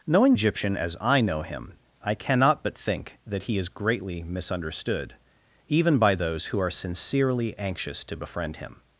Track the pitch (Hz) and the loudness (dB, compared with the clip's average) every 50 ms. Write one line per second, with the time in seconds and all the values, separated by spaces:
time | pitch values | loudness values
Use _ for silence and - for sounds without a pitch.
0 | _ - 151 190 247 277 254 98 107 107 - - - 101 98 - 80 87 82 - | _ 4 4 6 6 6 6 6 4 2 2 2 -2 -2 0 0 -2 -4 -4 -2
1 | - 117 135 135 117 98 80 78 76 - 76 64 58 - - _ _ _ _ _ | 0 2 4 4 4 2 0 -2 -4 -6 -8 -10 -10 -12 -18 _ _ _ _ _
2 | - 101 107 - - - 135 123 131 143 151 - - 104 - - - - 95 71 | -4 -4 -4 -2 -2 0 2 4 6 4 4 2 -2 -6 -6 -4 -4 -4 -2 -2
3 | 64 - - _ _ 110 101 98 - - 110 98 92 87 _ - 101 107 120 98 | -6 -12 -16 _ _ -6 -6 -4 -2 -2 -2 -2 -2 -4 _ -2 0 0 0 0
4 | 98 98 87 85 82 80 90 92 - - 95 90 80 80 76 - - 120 104 80 | -2 -6 -8 -8 -6 -6 -4 -4 -2 -4 -4 -4 -4 -6 -6 -6 -4 -2 -2 -2
5 | 67 - - _ _ _ _ _ _ _ _ _ _ _ 147 160 165 170 151 120 | -4 -8 -12 _ _ _ _ _ _ _ _ _ _ _ 0 2 4 4 4 6
6 | 110 101 98 87 87 82 82 80 - - - 101 95 90 - - - 92 87 - | 6 4 4 4 0 0 0 -2 -4 -2 -2 0 0 0 -2 -2 -4 -2 -2 0
7 | - - - 139 135 131 127 123 117 110 - - 101 98 90 - - 73 - - | 0 0 2 2 2 2 0 0 -2 -4 -4 -4 -4 -4 -4 -4 -6 -8 -8 -8
8 | - - 101 76 80 - - 90 85 78 76 - 69 - 60 - _ _ _ | -8 -8 -8 -8 -8 -8 -6 -6 -4 -4 -6 -8 -12 -14 -14 -20 _ _ _